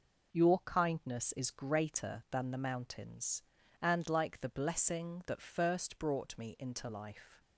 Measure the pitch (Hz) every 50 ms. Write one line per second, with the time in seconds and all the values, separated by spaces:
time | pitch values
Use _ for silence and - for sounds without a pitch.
0 | _ _ _ _ _ _ - 165 170 175 180 185 _ - - 185 175 170 165 160
1 | _ 127 123 120 - - - - 127 - - - 135 135 151 156 160 151 - -
2 | - 101 110 110 - _ - 131 127 127 127 131 135 131 127 123 123 - - -
3 | 104 113 113 117 - - - - _ _ _ _ _ _ _ _ - 170 175 170
4 | 160 165 160 160 160 143 - - - 123 _ 131 139 160 170 - - - 175 165
5 | 170 170 170 175 - - - - - - - - 170 170 180 180 - - - _
6 | - 151 139 131 - - - - 113 113 - - 135 127 123 - - 123 110 101
7 | 104 107 110 - - - - - _ _ _